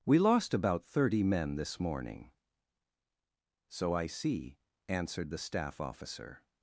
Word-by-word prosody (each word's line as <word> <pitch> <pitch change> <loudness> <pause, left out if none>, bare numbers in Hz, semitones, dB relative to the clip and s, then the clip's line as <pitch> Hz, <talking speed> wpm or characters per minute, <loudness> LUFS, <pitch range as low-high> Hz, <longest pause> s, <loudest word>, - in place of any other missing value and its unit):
We 140 +4 +8
lost 220 +4 +6
about 95 -5 +2
thirty 125 -7 +3
men 85 -7 +1
this 75 - -5
morning." 65 -7 -5 1.4
"So 85 -1 -1
I 85 -1 0
see," 65 -3 -3 0.3
answered 90 -3 -3
the 80 0 -6
Staff - - -4
officer. - - -9
85 Hz, 125 wpm, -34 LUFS, 75-105 Hz, 1.4 s, We